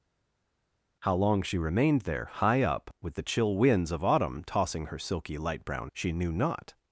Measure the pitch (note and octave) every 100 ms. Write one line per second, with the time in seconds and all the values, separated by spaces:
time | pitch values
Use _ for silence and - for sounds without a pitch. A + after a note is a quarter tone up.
0 | _ _ _ _ _ _ _ _ _ _
1 | G2+ F#2 G2+ G#2 F2+ F#2 D#2+ F#2+ D#3 C#3+
2 | F2 C#2 A1+ - G2+ B2+ A2 C2 - -
3 | E2+ - - - G#2+ G2 C3+ G2+ E2 E2
4 | F#2+ D3 D#2 C2+ - G#2 F2+ D#2+ D2+ D#2+
5 | - F2 - D2 D#2 D2 - C2+ A#1 -
6 | F#2 E2 F2 E2 D3+ - - _ _